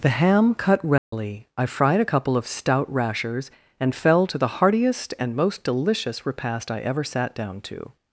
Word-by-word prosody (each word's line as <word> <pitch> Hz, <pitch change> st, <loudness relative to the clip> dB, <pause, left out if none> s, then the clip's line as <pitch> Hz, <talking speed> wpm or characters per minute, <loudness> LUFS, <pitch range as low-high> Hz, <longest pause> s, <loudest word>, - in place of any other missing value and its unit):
The 140 Hz, -6 st, +3 dB
ham 205 Hz, -, +5 dB
cut 195 Hz, -2 st, +3 dB
readily; 110 Hz, -7 st, -2 dB
I 125 Hz, 0 st, -1 dB
fried 140 Hz, -, +3 dB
a 230 Hz, -, +1 dB
couple 135 Hz, -2 st, +1 dB
of 120 Hz, -1 st, -3 dB
stout 135 Hz, +1 st, 0 dB
rashers, 120 Hz, +1 st, -3 dB, 0.3 s
and 130 Hz, 0 st, +1 dB
fell 165 Hz, +7 st, +4 dB
to 160 Hz, -, -4 dB
the 130 Hz, -5 st, -2 dB
heartiest 225 Hz, +7 st, +3 dB
and 125 Hz, -2 st, -3 dB
most 180 Hz, +8 st, -1 dB
delicious 130 Hz, -, -1 dB
repast 120 Hz, -4 st, -5 dB
I 110 Hz, -, -4 dB
ever 130 Hz, +7 st, -3 dB
sat 125 Hz, -3 st, -4 dB
down 100 Hz, -4 st, -8 dB
to. -, -, -12 dB
130 Hz, 185 wpm, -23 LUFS, 120-170 Hz, 0.3 s, ham